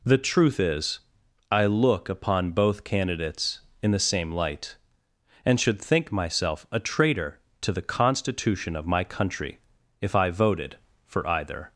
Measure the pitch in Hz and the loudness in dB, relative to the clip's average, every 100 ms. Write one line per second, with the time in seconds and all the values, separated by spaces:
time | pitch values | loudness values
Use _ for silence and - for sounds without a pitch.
0 | 123 135 - - 160 - 90 76 - - | 4 2 4 4 4 4 0 0 -4 -8
1 | _ _ _ _ _ 104 104 104 127 98 | _ _ _ _ _ 2 2 4 2 2
2 | - 95 - 95 90 85 104 101 - 101 | -2 -6 0 0 0 2 2 0 -4 -2
3 | 92 85 80 - - - _ _ 107 98 | 0 -2 -6 -4 -8 -8 _ _ 0 0
4 | - 95 82 82 80 73 - - _ _ | 0 -2 -2 -2 -4 -4 -14 -18 _ _
5 | _ _ _ _ - 123 - 104 - 160 | _ _ _ _ 0 2 2 -2 0 0
6 | 160 101 85 - 85 76 - 113 - - | 2 -4 -2 -2 -2 -4 -6 -6 -4 2
7 | 156 117 76 - _ _ - 90 - - | 2 2 -6 -10 _ _ -4 -4 -6 2
8 | 123 135 - - 117 95 - 80 80 87 | 2 2 -4 -2 -2 0 -4 -4 0 0
9 | 92 - 95 - 71 - _ _ _ _ | 0 -2 -2 -2 -10 -10 _ _ _ _
10 | 101 101 92 87 110 87 69 - _ _ | -2 0 0 2 2 2 -6 -14 _ _
11 | _ 98 82 80 76 71 80 | _ -4 -2 -2 -4 -12 -12